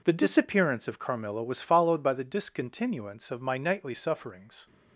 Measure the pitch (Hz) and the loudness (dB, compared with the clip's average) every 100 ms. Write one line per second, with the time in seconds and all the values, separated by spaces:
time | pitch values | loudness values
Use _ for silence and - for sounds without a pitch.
0 | - 170 202 - 285 202 170 120 - 110 | 2 2 4 4 4 2 2 0 -4 -6
1 | - 123 107 107 117 127 - 175 170 160 | -4 -4 -4 -6 -4 -6 4 6 6 2
2 | 135 131 131 202 - - 123 - 247 165 | 0 0 -4 -4 -4 -4 -6 -4 -4 -4
3 | 104 104 - 120 131 131 151 196 139 117 | -8 -12 -10 -6 -4 -2 -2 -2 -4 -4
4 | - 156 123 92 104 - - _ _ | -2 -4 -6 -16 -18 -18 -18 _ _